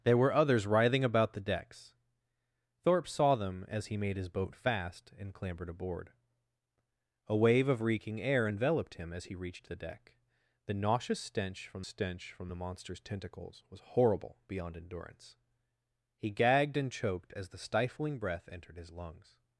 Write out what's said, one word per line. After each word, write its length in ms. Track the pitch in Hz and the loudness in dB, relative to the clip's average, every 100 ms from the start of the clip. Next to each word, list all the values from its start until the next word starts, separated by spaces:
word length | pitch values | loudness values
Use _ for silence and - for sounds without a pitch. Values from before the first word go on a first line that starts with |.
There 140 | 120 120 | 6 6
were 160 | 131 | 6
others 320 | 120 156 120 | 4 4 4
writhing 380 | 101 107 120 131 | 4 6 6 4
about 300 | 131 110 110 | 4 4 2
the 80 | 104 | 0
decks. 520 | 101 87 - - - _ _ _ _ _ _ _ _ _ | -4 -4 -4 -20 -20 _ _ _ _ _ _ _ _ _
Thorpe 260 | 170 180 - | 2 2 0
saw 280 | - 143 | 2 4
them 300 | 131 95 92 98 | 4 0 -6 -6
as 200 | 110 - | -6 -4
he 100 | 104 | -2
made 200 | 101 98 | -2 -2
his 120 | 92 | -4
boat 260 | 98 95 | -2 -4
fast 560 | - 127 107 87 - - | -2 -2 -2 -4 -10 -20
and 180 | - 101 | -14 -12
clambered 360 | - 95 87 87 | -8 -8 -6 -10
aboard. 440 | 90 92 87 90 _ _ _ _ _ _ _ _ _ _ _ - | -8 -6 -6 -10 _ _ _ _ _ _ _ _ _ _ _ -4
A 100 | 107 | 2
wave 300 | 113 123 135 | 6 6 4
of 160 | 120 | 2
reeking 360 | 113 110 - 107 | 0 0 -4 -6
air 280 | 117 135 110 | 0 0 0
enveloped 480 | 101 131 160 - | 0 0 0 -2
him 180 | - 85 | -10 -10
as 140 | 87 - | -10 -10
he 80 | |
reached 340 | 90 90 - _ | -8 -8 -10 _
the 80 | 87 | -10
deck; 400 | 82 78 _ _ _ _ _ _ | -10 -12 _ _ _ _ _ _
the 80 | - | -6
nauseous 480 | 101 104 123 - - | -2 2 2 0 -4
stench 480 | - - 95 95 - | -2 -4 -4 -8 -12
from 160 | 95 | -12
stench 500 | 92 - 92 90 - | -12 -4 -4 -4 -12
from 160 | - 90 | -12 -10
the 60 | 87 | -6
monster's 440 | 90 90 - 90 | -6 -8 -12 -12
tentacles 640 | - 98 92 - 90 - _ | -8 -10 -8 -12 -14 -16 _
was 240 | 95 - | -20 -2
horrible 480 | - 123 92 - - _ | 4 4 4 -4 -16 _
beyond 280 | 95 85 85 | -6 -6 -10
endurance. 640 | 85 87 76 - - _ _ _ _ _ _ _ _ _ | -12 -12 -12 -18 -20 _ _ _ _ _ _ _ _ _
He 140 | 110 | -6
gagged 460 | 101 117 139 147 143 | 2 6 6 4 0
and 140 | 135 | -4
choked 400 | - 107 90 _ | -2 -2 -2 _
as 160 | 98 92 | -12 -12
the 100 | - | -14
stifling 580 | - 110 120 - 151 139 | -2 0 0 -4 -6 -4
breath 320 | 101 87 - | -4 -6 -8
entered 280 | 92 - 85 | -16 -14 -16
his 120 | 82 | -14
lungs. 500 | 85 85 80 - _ _ | -12 -12 -14 -20 _ _